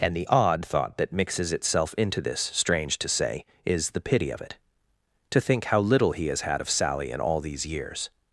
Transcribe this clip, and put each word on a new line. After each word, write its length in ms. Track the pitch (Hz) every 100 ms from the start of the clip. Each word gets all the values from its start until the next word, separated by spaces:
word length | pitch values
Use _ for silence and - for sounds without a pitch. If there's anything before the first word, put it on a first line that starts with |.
And 140 | 87
the 100 | 85 87
odd 380 | 135 101 82
thought 320 | - 73 60
that 160 | - -
mixes 400 | 92 92 - 85
itself 420 | 82 - 87 80 -
into 240 | 104 -
this, 280 | 64 - -
strange 440 | - - 85 73 -
to 100 | -
say, 340 | - 62 55 - _
is 240 | - 87 -
"The 100 | 85
pity 300 | - 123 71
of 120 | 55
it! 140 | - - _ _ _ _ _ _ _
To 100 | 143
think 240 | - 123
how 160 | - 107
little 320 | 101 135 101
he 140 | - 76
has 140 | 73
had 200 | 85 71
of 80 | -
Sally 420 | - 78 69 69
in 80 | 64
all 220 | - 80
these 240 | 78 69
years!" 440 | 78 78 - - - _ _